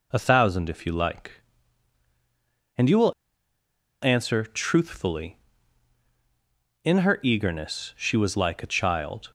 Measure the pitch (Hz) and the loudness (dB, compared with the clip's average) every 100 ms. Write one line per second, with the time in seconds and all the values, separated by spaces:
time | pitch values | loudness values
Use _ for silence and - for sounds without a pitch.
0 | _ 123 - 127 110 90 82 80 85 82 | _ -4 2 4 4 2 -4 -6 -4 -2
1 | 85 - - - _ _ _ _ _ _ | -2 -4 -18 -20 _ _ _ _ _ _
2 | _ _ _ _ _ _ _ - 127 208 | _ _ _ _ _ _ _ 0 2 4
3 | 226 - _ _ _ _ _ _ _ _ | 2 0 _ _ _ _ _ _ _ _
4 | 131 123 - 113 110 - - 165 165 - | 0 0 0 -4 -4 -8 0 0 0 -6
5 | 92 78 82 - _ _ _ _ _ _ | -4 -4 -10 -16 _ _ _ _ _ _
6 | _ _ _ _ _ _ _ _ 156 190 | _ _ _ _ _ _ _ _ 0 2
7 | 185 - 127 110 98 80 78 - - - | 2 2 0 0 0 -4 -8 -10 -12 -8
8 | - 113 101 101 87 82 92 - 92 85 | -2 0 0 0 -2 -2 -6 -2 0 -2
9 | 73 107 - | -4 -10 -14